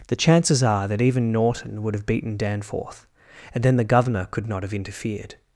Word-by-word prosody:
"The 120 Hz, -, -1 dB
chances 165 Hz, 0 st, +5 dB
are 105 Hz, -5 st, +2 dB
that 105 Hz, +2 st, -2 dB
even 125 Hz, -2 st, +2 dB
Norton 110 Hz, -1 st, -1 dB
would 110 Hz, -1 st, -3 dB
have 105 Hz, -1 st, -6 dB
beaten 110 Hz, -1 st, -3 dB
Danforth, 105 Hz, -1 st, -6 dB, 0.5 s
and 125 Hz, -, -3 dB
then 130 Hz, -1 st, +5 dB
the 120 Hz, -, +3 dB
governor 120 Hz, -4 st, +2 dB
could 110 Hz, -, -5 dB
not 100 Hz, -3 st, -5 dB
have 100 Hz, +1 st, -7 dB
interfered." 100 Hz, +1 st, -8 dB
110 Hz, 195 wpm, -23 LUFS, 105-125 Hz, 0.5 s, chances